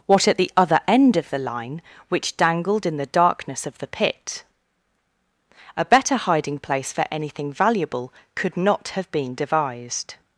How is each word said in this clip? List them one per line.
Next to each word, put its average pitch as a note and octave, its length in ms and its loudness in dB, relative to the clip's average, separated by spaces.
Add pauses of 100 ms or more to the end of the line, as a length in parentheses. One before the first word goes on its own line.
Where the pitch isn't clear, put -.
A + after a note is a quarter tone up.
What G3 220 6
at G#3 120 2
the F#3 180 0
other E3 320 4
end B3 300 6
of D#3+ 120 -2
the C#3 100 -4
line, B2 420 -8 (280)
which - 280 -4
dangled E3+ 480 0
in D#3 120 -2
the C#3+ 80 -4
darkness - 600 0
of - 120 -12
the C#3+ 80 -8
pit? - 560 -6 (1300)
A E3+ 80 0
better C4 320 4
hiding D3+ 420 -2
place C3+ 320 -4
for D#3+ 200 -4
anything D3 420 -8
valuable D#3+ 600 -2 (220)
could - 220 -4
not F#3+ 320 0
have - 220 -6
been C3 240 -4
devised. C3 800 -4 (240)